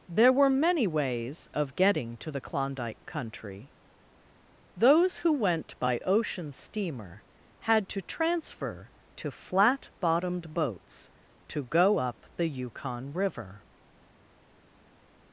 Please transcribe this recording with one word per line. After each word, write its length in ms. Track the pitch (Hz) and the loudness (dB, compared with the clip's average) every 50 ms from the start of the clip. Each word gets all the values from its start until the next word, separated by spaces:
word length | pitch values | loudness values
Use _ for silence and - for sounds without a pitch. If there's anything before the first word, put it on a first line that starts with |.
| _ - | _ -2
There 240 | 170 196 233 254 254 | 2 4 6 6 6
were 160 | 269 277 269 | 6 4 4
many 380 | 269 262 302 339 359 330 240 | 4 4 2 2 2 2 0
ways 600 | 180 156 151 143 131 123 117 117 123 160 - - - - | 2 2 0 0 0 0 -2 -4 -4 -8 -10 -14 -6 -2
of 220 | 147 147 131 - | -2 -2 -2 0
getting 420 | - 185 202 202 160 120 117 117 | 2 2 4 4 0 -2 -6 -8
to 140 | - - 160 | -8 -8 -6
the 100 | 135 135 | -6 -6
Klondike 640 | - - - 147 135 139 139 131 120 113 107 - - | -6 -4 -2 -2 -2 -2 -2 -4 -4 -6 -6 -8 -14
country. 680 | - - 156 123 113 - - - 104 95 98 127 143 _ _ _ - _ _ _ _ _ - _ - _ _ _ _ - - - _ _ | -8 -6 -6 -6 -6 -8 -10 -10 -10 -10 -10 -12 -16 _ _ _ -20 _ _ _ _ _ -20 _ -20 _ _ _ _ -20 -20 -20 _ _
Those 420 | 175 208 254 294 330 349 370 - - | 2 6 6 6 6 4 2 0 0
who 140 | - 339 | 2 2
went 420 | 302 269 220 180 170 160 - - - _ | 2 4 2 2 2 0 -4 -8 -6 _
by 180 | 123 127 123 - | 0 0 0 0
ocean 540 | - - 196 220 220 - - - 165 147 | 2 2 2 2 2 0 -6 -6 -8 -8
steamer 720 | 139 - - - - 214 202 175 139 120 104 87 87 107 - _ _ _ - - - _ | -8 -10 -14 -8 -6 -4 -4 -4 -4 -6 -10 -12 -14 -16 -20 _ _ _ -20 -20 -20 _
had 280 | - - 226 220 190 - | -2 0 0 0 0 -2
to 120 | - 196 | -8 -8
transfer 880 | - - - - 320 330 349 339 - - - - 135 120 90 87 98 - - - _ _ - | -6 -6 -4 -2 0 0 0 -2 -4 -8 -8 -6 -6 -6 -6 -8 -14 -16 -20 -20 _ _ -14
to 140 | - - 147 | -8 -8 -8
flat 600 | - - - - 185 185 202 233 277 262 - - - _ | -8 -8 -10 -2 2 4 4 4 2 0 -8 -20 -8 _
bottomed 540 | - 165 165 170 170 180 180 180 160 160 156 | 2 2 2 2 0 -2 -4 -4 -6 -4 -2
boats 560 | 175 156 123 95 - _ - - - - - _ - _ _ _ _ - - | 0 0 0 -2 -6 _ -16 -14 -14 -14 -14 _ -20 _ _ _ _ -14 -6
to 160 | - 151 131 | -6 -6 -4
go 340 | 120 - 165 180 202 208 160 | 2 4 4 6 6 4 2
up 280 | 127 123 - - - - - | 0 -2 -4 -6 -18 -14 -4
the 100 | - 170 | -2 -2
Yukon 680 | 165 143 127 127 123 - - - 135 123 120 131 139 | -2 0 -4 -6 -6 -8 -6 -6 -6 -4 -4 -6 -6
River. 520 | 143 175 202 196 - - 107 92 101 104 - - - _ - - _ - - _ _ - - _ _ _ _ _ _ _ _ _ _ - - - - _ - _ _ _ - - | -2 -2 -2 -2 -2 -4 -10 -10 -12 -18 -20 -20 -20 _ -20 -20 _ -20 -20 _ _ -20 -20 _ _ _ _ _ _ _ _ _ _ -20 -20 -20 -20 _ -20 _ _ _ -20 -20